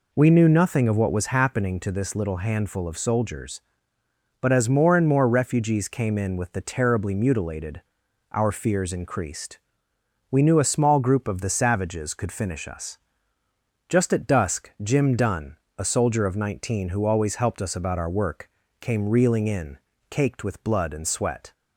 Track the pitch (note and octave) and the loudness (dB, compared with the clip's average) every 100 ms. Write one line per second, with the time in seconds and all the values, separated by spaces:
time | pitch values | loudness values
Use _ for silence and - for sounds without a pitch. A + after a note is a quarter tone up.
0 | _ - D#3 E3+ E3 D#3 F3 D3 A#2+ G#2+ | _ 4 6 8 8 6 4 2 2 2
1 | G#2+ G2+ G#2+ C3 C3+ A2+ G2 F2+ G#2 F#2+ | 2 0 0 0 0 0 -4 -4 -4 -4
2 | F#2+ G#2+ G2+ F2+ G#2+ G#2+ G#2 G2 E2+ E2 | -4 -4 -4 -2 -2 -2 -4 -6 -8 -4
3 | - A#2 A#2+ C#2+ B1+ - _ _ _ _ | -2 0 -2 -6 -12 -16 _ _ _ _
4 | _ _ _ _ C3 C3 A2+ C#3 E3 F3 | _ _ _ _ 2 2 4 4 4 4
5 | D#3+ C#3 B2+ B2 B2+ B2 A2 G#2+ F#2+ - | 4 4 4 2 0 -2 0 -2 -4 -4
6 | A2+ G#2 G2 F#2 F2 F#2+ - - B2 A#2 | -2 -2 -2 -4 -6 -8 -8 -2 0 2
7 | G2 G2 B2 A#2+ E2 D#2 D#2 D2+ _ _ | 0 0 0 0 -2 -6 -10 -12 _ _
8 | _ _ _ A2 G#2+ - A#2 G2+ F2+ F2+ | _ _ _ -2 -2 0 -2 -2 -2 -6
9 | F2 - D#2+ - - - _ _ _ _ | -8 -8 -8 -12 -16 -18 _ _ _ _
10 | _ _ _ C3+ D3+ D#3+ C3+ - D3 D3 | _ _ _ 2 4 4 2 2 2 2
11 | B2+ C3+ A2 F#2 G2 - B2 A2 F2+ E2 | 2 0 0 -6 -4 0 0 0 -2 -6
12 | D2+ - F2+ - G#2 D#2 - - - - | -10 -8 -10 -6 -6 -6 -12 -14 -14 -16
13 | _ _ _ _ _ _ _ _ _ F3 | _ _ _ _ _ _ _ _ _ 0
14 | - F#3 - C3+ F#2 - - _ G#2 C#3 | 2 -2 2 2 2 -4 -10 _ 0 2
15 | C#3 A#2 A#2 F2 C#2+ - _ - F#2+ B2+ | 2 2 0 0 -8 -18 _ -8 -2 0
16 | A#2+ A2+ G2 G2 G#2 D#2 - A2 F#2 F#2+ | 2 2 0 -2 -4 -6 -6 -4 -4 -2
17 | G#2+ A2 G#2+ - A#2+ - F#2+ - F#2 F2+ | 0 0 0 0 -4 -2 -8 -4 -4 -4
18 | E2+ F#2+ F#2+ - - _ _ _ - A2 | -4 -2 -4 -6 -18 _ _ _ -4 -2
19 | G#2 A#2 B2 A2+ G#2+ G2+ D2+ C#2 _ _ | 2 2 4 2 -2 -4 -8 -14 _ _
20 | _ - C3+ - G2+ - G#2+ G#2+ E2 D#2 | _ -2 -2 -2 -8 -6 -2 -2 -2 -6
21 | D#2+ - F#2+ B1+ - _ _ | -8 -4 -4 -6 -18 _ _